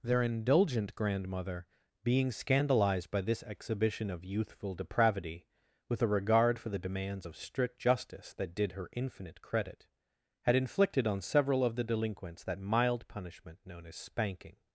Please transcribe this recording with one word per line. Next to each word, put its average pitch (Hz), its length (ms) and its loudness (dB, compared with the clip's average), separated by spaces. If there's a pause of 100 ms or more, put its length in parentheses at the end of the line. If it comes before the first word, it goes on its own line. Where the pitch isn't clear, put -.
Their 123 200 2
indulgent 120 720 2
grandmother, 92 720 -2 (360)
being 131 280 2
scandalized 117 800 2
by 101 100 0
this 110 220 -2
exhibition 107 640 -2
of 90 160 -6
youthful 98 480 -4
depravity, 92 720 0 (440)
with 117 120 0
a 117 60 4
regard 110 500 4
for - 120 -8
the 101 80 -2
demands 95 480 -4
of 80 120 -10
strict - 440 -4
justice - 560 0
that 92 220 -6
did 101 180 0
her 95 180 -8
infinite 104 480 -8
credit, - 480 -6 (540)
had 123 140 2
inflicted 131 520 2
on 98 140 0
several 135 420 2
of 117 140 0
the 120 60 -2
delinquents 110 600 -4
that 95 160 -4
mild 117 480 2
punishment 85 560 -12
known 87 220 -12
as 82 100 -14
"spanking." - 600 -4 (160)